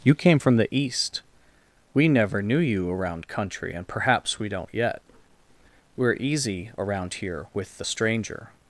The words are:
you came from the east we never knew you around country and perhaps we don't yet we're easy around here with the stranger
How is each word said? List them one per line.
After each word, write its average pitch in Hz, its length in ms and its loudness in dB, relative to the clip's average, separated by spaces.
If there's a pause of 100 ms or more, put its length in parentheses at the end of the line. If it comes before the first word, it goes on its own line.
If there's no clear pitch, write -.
you 135 120 6
came 165 240 6
from 127 180 6
the 110 180 2
east - 460 -4 (720)
we 147 140 6
never 107 340 4
knew 107 160 0
you 104 320 0
around 87 400 -4
country 90 480 -6
and 87 100 -10
perhaps - 540 -2
we 107 80 -4
don't 95 240 -6
yet 113 280 -2 (1000)
we're 123 160 2
easy 120 640 -4
around 95 360 -4
here 87 380 -8
with 98 160 -6 (100)
the 101 60 -10
stranger 113 680 -4 (200)